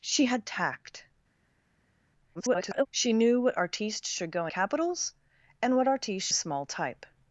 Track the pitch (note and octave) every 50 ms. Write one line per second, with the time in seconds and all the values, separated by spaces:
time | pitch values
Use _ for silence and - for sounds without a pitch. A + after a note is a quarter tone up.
0 | - - - - C#4+ A#3+ B3 A#3+ - - - - F3 C#3+ C3 - _ - - -
1 | - _ _ _ _ _ _ _ _ _ _ _ _ _ _ _ _ _ _ _
2 | _ _ _ _ _ _ _ E3+ - B3 A#3 F3+ F#3 - - - C#4 _ - -
3 | - B3 A3 A3+ A3+ A#3 A#3+ B3 A#3+ B3+ - - F3+ F3 - - G#3+ G#3+ A3 -
4 | - - - - F3+ E3 - F3 E3+ D#3+ - F3+ F#3+ G#3 - D4 E4 F4 F4+ E4
5 | - - _ _ _ _ _ _ _ _ _ _ - B3 B3+ B3+ C4 C4 C4+ C4+
6 | - - G3 F#3+ - - - - - E3 D3 C#3 C#3+ - - - D#3+ C3 - _
7 | - - _ _ _ _